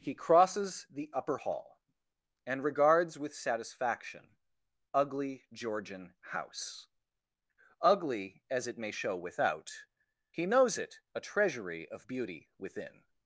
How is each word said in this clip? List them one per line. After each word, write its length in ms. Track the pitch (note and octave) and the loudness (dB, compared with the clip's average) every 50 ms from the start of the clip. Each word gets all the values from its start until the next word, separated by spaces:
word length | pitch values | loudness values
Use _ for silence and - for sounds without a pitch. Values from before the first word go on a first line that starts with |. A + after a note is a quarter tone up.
| - | -6
He 120 | D3 B2+ | -8 -8
crosses 720 | - - - E3 E3+ F#3 F#3 - G#3 G3+ F#3+ E3+ - - _ | -6 4 8 8 8 8 8 4 -4 -4 -4 -6 -10 -14 _
the 220 | B2+ C#3+ - - - | -10 -10 -10 -4 -4
upper 240 | - - - C#3 | -4 -2 -2 -4
hall 460 | A#2 - G#2 D#2+ C2 - - - _ _ _ _ _ _ _ _ _ _ _ _ _ _ | -2 -2 -4 -4 -4 -6 -14 -20 _ _ _ _ _ _ _ _ _ _ _ _ _ _
and 180 | B2 C3 C3+ C3 | -6 -6 -2 -2
regards 540 | D3 C3+ D3 C#3+ D3+ D#3+ E3+ F3 E3 D3+ | -2 2 4 6 6 8 6 4 0 -6
with 180 | C#3+ C#3+ D3 - | -10 -10 -10 -10
satisfaction 1000 | - - C3+ A#2+ A2+ A2 - - - C3 A#2 G#2+ - - - - - - _ _ _ _ _ _ _ _ _ _ _ _ _ - | -4 -2 -2 -2 -2 -4 -10 -6 -2 -2 -2 -2 -2 -8 -16 -16 -16 -20 _ _ _ _ _ _ _ _ _ _ _ _ _ 2
ugly 500 | C#3 C#3+ C#3+ C3+ C#3 C#3 C#3 C3+ B2+ _ _ | 2 2 2 -2 -4 -4 -4 -6 -10 _ _
Georgian 640 | A#2 G#2+ A#2+ A2+ G#2+ G#2+ G2+ F#2 G2 F#2 F#2 F2 _ _ | -14 -8 -6 -4 -4 -4 -6 -8 -12 -12 -12 -16 _ _
house: 680 | - - - D#2+ C#2 - - - - - - - - _ _ _ _ _ _ _ _ _ _ _ _ _ _ _ _ _ _ _ | -14 -8 -6 -6 -6 -8 -12 -12 -12 -12 -14 -16 -20 _ _ _ _ _ _ _ _ _ _ _ _ _ _ _ _ _ _ _
ugly 600 | - F3 G3+ F#3+ F3 C#3+ B2 G#2 F#2+ F#2+ - - _ _ | 6 6 6 6 2 -2 -2 -2 -4 -8 -10 -18 _ _
as 160 | C3 B2+ A#2 | -4 -2 -2
it 120 | A#2+ G#2 | -4 -6
may 140 | A#2 A2+ G#2 | -6 -6 -6
show 260 | G2+ - - A2+ F#2+ | -6 -4 -2 -2 -2
without, 680 | F2+ E2+ F2 - - C3+ G2+ D#2 D#2 - - - - - _ _ _ _ _ _ _ _ _ | -2 -6 -8 0 2 2 2 2 -2 -8 -14 -16 -16 -18 _ _ _ _ _ _ _ _ _
he 140 | _ - E3+ | _ -6 -2
knows 320 | F#3 A3+ C4 C4 A3+ - | 2 6 6 6 6 2
it 240 | A#2+ E2+ - - - _ _ _ | -4 -6 -8 -10 -20 _ _ _
a 60 | - | -10
treasury 680 | - - - G3+ G#3 F#3+ C3+ B2 G2 F2+ E2 E2 D#2+ - | -10 -4 0 2 2 2 0 -4 -6 -6 -6 -8 -8 -12
of 180 | A2 G2 - | -14 -16 -12
beauty 420 | - B2+ B2+ A#2+ F#2+ E2+ D2 - _ _ _ | -8 -6 -4 -4 -6 -6 -12 -16 _ _ _
within. 460 | G2 F#2 - G#2 E2+ - G1+ G1+ _ _ _ _ _ | -12 -10 -8 -10 -10 -10 -14 -20 _ _ _ _ _